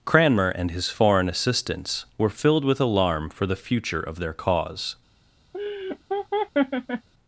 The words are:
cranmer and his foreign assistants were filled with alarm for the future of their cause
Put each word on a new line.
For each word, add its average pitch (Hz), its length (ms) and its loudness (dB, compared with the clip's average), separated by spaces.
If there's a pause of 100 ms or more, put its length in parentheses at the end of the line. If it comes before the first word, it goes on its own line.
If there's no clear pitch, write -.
cranmer 131 460 4
and 90 240 -2
his 87 160 -4
foreign 98 400 4
assistants - 800 -4 (100)
were 107 140 2
filled 151 360 2
with 135 160 0
alarm 92 500 2
for 98 180 -2
the 92 80 0
future 107 440 -2
of 85 180 -8
their 82 160 -6
cause - 640 -2 (2250)